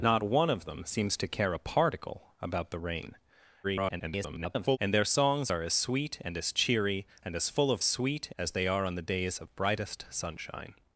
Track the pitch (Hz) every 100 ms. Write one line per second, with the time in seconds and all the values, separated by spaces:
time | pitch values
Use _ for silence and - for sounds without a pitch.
0 | 117 113 104 135 165 107 - - - -
1 | 101 - 92 - 98 85 - 147 165 -
2 | - - - _ 90 90 85 82 85 82
3 | - - _ - - _ - 98 95 87
4 | 80 101 85 85 85 117 98 135 101 104
5 | 101 - 139 143 127 87 82 - - 131
6 | 147 - 87 85 - - - 117 101 95
7 | - - 95 87 - - 139 113 - -
8 | 131 147 - - 87 95 92 98 95 87
9 | 82 92 92 - - - 98 104 104 -
10 | - - 85 80 - - - - _